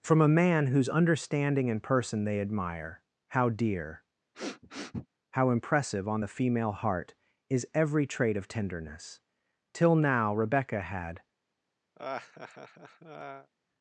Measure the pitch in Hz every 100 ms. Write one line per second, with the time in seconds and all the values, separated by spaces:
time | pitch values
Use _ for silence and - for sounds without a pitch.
0 | - 160 151 160 180 160 131 139 120 160
1 | 170 160 - 147 143 139 123 110 - 131
2 | 120 110 104 104 101 104 87 85 80 -
3 | _ _ _ 131 123 104 113 92 78 -
4 | _ _ _ - - - - - - -
5 | - _ _ - 131 120 - 151 131 98
6 | 98 107 104 - 127 120 113 101 113 90
7 | - _ _ _ _ 131 - 156 156 151
8 | 139 - 120 101 - 117 98 87 78 78
9 | - - _ _ _ _ _ - 170 160
10 | 147 127 107 104 110 117 107 110 85 95
11 | 85 82 _ _ _ _ _ _ _ _
12 | 135 131 - 156 127 - 135 - 151 _
13 | 165 147 143 135 139 _ _ _